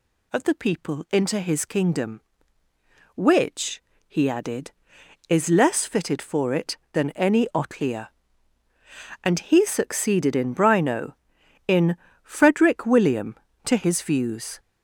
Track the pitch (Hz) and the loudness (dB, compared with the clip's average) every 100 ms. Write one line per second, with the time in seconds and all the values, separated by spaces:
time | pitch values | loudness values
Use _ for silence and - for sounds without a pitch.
0 | _ _ _ 254 - 302 220 165 - 143 | _ _ _ -4 -2 -2 -2 -2 -4 -8
1 | - 196 190 208 180 151 - 202 185 147 | -2 -2 0 -4 -2 -2 -2 0 0 0
2 | 113 110 _ _ _ _ _ _ _ _ | -4 -10 _ _ _ _ _ _ _ _
3 | _ - 196 359 - - - - _ _ | _ -2 2 2 0 -6 -10 -10 _ _
4 | _ - 139 120 123 120 151 _ _ _ | _ -2 -2 -2 -6 -8 -10 _ _ _
5 | - _ _ 165 165 170 294 - - 214 | -20 _ _ 0 4 4 4 2 -4 -4
6 | - 139 - 151 127 143 - - _ 151 | -4 -6 -4 -2 -2 -2 -6 -14 _ -4
7 | 143 - 185 220 233 160 - - 139 113 | -4 -2 2 2 0 -4 -6 -6 -4 -4
8 | 110 _ _ _ _ _ _ _ _ - | -12 _ _ _ _ _ _ _ _ -20
9 | - - 185 175 - 330 415 - - - | -20 -6 -2 -2 2 2 2 -4 -4 -4
10 | - 196 143 131 127 123 208 208 147 113 | -2 0 0 -2 -4 0 2 2 0 -4
11 | - _ _ _ _ _ - 185 170 175 | -8 _ _ _ _ _ 0 2 2 -2
12 | _ _ _ - 294 294 330 - 226 247 | _ _ _ 4 4 6 2 2 2 4
13 | 175 117 107 - _ _ - 233 170 175 | 4 0 -6 -12 _ _ -2 0 0 -2
14 | - 139 120 113 - - _ _ | -2 -2 -2 -6 -12 -16 _ _